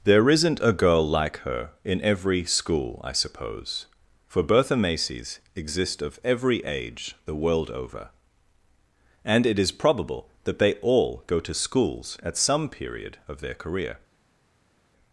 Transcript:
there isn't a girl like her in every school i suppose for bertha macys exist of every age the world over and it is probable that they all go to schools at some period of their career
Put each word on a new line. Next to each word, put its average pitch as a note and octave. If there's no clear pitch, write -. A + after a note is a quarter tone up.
there G#2+
isn't D#3+
a A2+
girl E2
like D#2
her B1+
in F#2+
every F#2
school D2
i C2
suppose -
for -
bertha B2+
macys D#2+
exist E2+
of D2
every B2
age B1
the D#2
world D#2+
over A#1+
and A#2
it G#2
is F#2+
probable D#2+
that F#2
they G#2
all D#2
go E2+
to D#2+
schools D2+
at E2+
some D3
period A#1
of C#2+
their C2
career D#2+